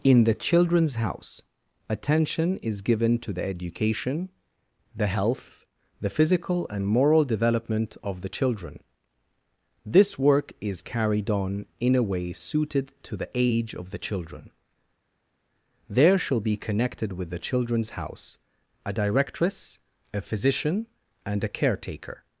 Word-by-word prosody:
In 130 Hz, -3 st, +8 dB
the 115 Hz, 0 st, +4 dB
"Children's 170 Hz, +5 st, +3 dB
House" 115 Hz, -4 st, -4 dB, 0.4 s
attention 155 Hz, -, +1 dB
is 105 Hz, -3 st, -3 dB
given 115 Hz, +2 st, +2 dB
to 115 Hz, -, -6 dB
the 90 Hz, -2 st, -4 dB
education, 110 Hz, -, -2 dB, 0.7 s
the 105 Hz, -, 0 dB
health, 105 Hz, +5 st, -2 dB, 0.3 s
the -, -, -2 dB
physical 175 Hz, +2 st, +2 dB
and 100 Hz, -1 st, -3 dB
moral 145 Hz, +9 st, +5 dB
development 115 Hz, -2 st, 0 dB
of 95 Hz, -3 st, -5 dB
the 95 Hz, -, -6 dB
children. 115 Hz, -9 st, -2 dB, 1.1 s
This 195 Hz, -, +6 dB
work 140 Hz, +1 st, +3 dB
is 100 Hz, -5 st, -2 dB
carried 105 Hz, 0 st, -1 dB
on 100 Hz, -1 st, -2 dB
in 125 Hz, +2 st, +3 dB
a 125 Hz, -, +4 dB
way 90 Hz, -5 st, -2 dB
suited 140 Hz, +3 st, 0 dB
to -, -, -7 dB
the -, -, -6 dB
age 115 Hz, -2 st, +1 dB
of 90 Hz, +1 st, -10 dB
the 105 Hz, -, -7 dB
children. 90 Hz, -6 st, -6 dB, 1.4 s
There 165 Hz, +9 st, +7 dB
shall 135 Hz, -9 st, 0 dB
be 105 Hz, 0 st, 0 dB
connected 110 Hz, 0 st, -2 dB
with 90 Hz, -1 st, -6 dB
the 85 Hz, 0 st, -7 dB
"Children's 120 Hz, -3 st, 0 dB
House" -, -, -7 dB, 0.5 s
a -, -, -3 dB
Directress, 140 Hz, -, +1 dB, 0.4 s
a 100 Hz, -, -2 dB
Physician, 135 Hz, -, +1 dB, 0.4 s
and 105 Hz, -1 st, -2 dB
a -, -, 0 dB
Caretaker. -, -, -3 dB
115 Hz, 135 wpm, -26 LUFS, 105-140 Hz, 1.4 s, In